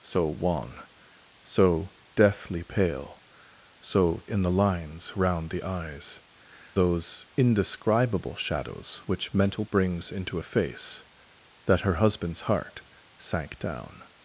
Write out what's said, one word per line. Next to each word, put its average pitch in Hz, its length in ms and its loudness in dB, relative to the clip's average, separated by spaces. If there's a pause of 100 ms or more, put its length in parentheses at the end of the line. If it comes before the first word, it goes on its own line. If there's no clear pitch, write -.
So 87 240 0
wan, 76 580 -2 (600)
so 92 480 4 (240)
deathly 101 480 4
pale, 82 580 -2 (580)
so 87 480 2
in 104 140 0
the 90 80 2
lines 87 680 0
round 87 340 0
the 90 120 -4
eyes, 82 600 -8 (520)
those 87 520 0 (100)
indescribable 110 960 2
shadows - 720 -6
which - 280 -4
mental 98 360 2
brings 92 400 0
into 92 280 -6
a 82 60 -4
face, - 600 -2 (600)
that 92 160 4
her 98 140 0
husband's 90 480 0
heart - 400 -4 (360)
sank - 400 -6
down. - 480 -8 (180)